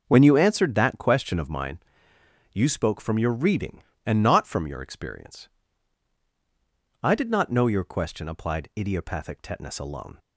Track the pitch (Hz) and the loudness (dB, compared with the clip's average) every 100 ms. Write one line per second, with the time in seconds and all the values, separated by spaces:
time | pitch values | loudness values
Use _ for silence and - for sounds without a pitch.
0 | _ 123 143 143 196 - 170 107 117 - | _ 8 8 8 4 2 0 2 0 0
1 | - 127 - 87 71 69 67 - _ _ | 0 0 0 -6 -4 -6 -8 -10 _ _
2 | _ _ _ _ _ - 143 - 110 101 | _ _ _ _ _ -2 -2 0 -2 -2
3 | - 110 117 117 170 165 - - _ _ | -4 0 0 0 0 0 -4 -12 _ _
4 | - 110 107 185 - 95 76 67 65 - | -2 2 4 2 2 -6 -4 -8 -12 -12
5 | 65 50 50 - - _ _ _ _ _ | -12 -12 -18 -20 -20 _ _ _ _ _
6 | _ _ _ _ _ _ _ _ _ _ | _ _ _ _ _ _ _ _ _ _
7 | 131 220 233 220 - 120 120 101 90 - | 0 0 0 -2 0 2 2 0 -2 -4
8 | 80 - 80 80 82 80 76 - 101 92 | -6 -6 -10 -8 -4 -6 -6 -8 -4 -4
9 | - 82 - 76 - - 71 - 71 69 | -4 -8 -8 -14 -12 -12 -10 -10 -10 -10
10 | 50 - _ | -14 -18 _